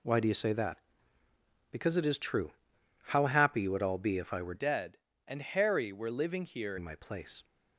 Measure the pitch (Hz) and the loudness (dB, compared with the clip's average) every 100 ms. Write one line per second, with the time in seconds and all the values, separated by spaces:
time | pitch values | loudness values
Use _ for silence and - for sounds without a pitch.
0 | - 117 110 104 113 107 101 - _ _ | 4 4 4 2 2 0 -2 -4 _ _
1 | _ _ _ _ _ _ _ 123 170 170 | _ _ _ _ _ _ _ -2 0 2
2 | 151 139 - 110 80 - _ _ _ _ | 0 0 0 -2 -2 -10 _ _ _ _
3 | - 143 143 147 147 117 98 95 98 92 | 0 2 4 4 4 4 0 0 0 0
4 | 104 92 87 90 87 87 143 131 87 - | 0 -2 -2 -6 -6 -2 0 0 -4 -14
5 | _ _ - 143 139 185 214 180 110 98 | _ _ -12 -10 -4 0 2 2 0 -4
6 | 113 120 170 185 175 127 104 95 85 78 | -4 -2 -2 -2 -6 -6 -4 -4 -8 -12
7 | - 98 78 - - _ _ | -8 -8 -8 -12 -14 _ _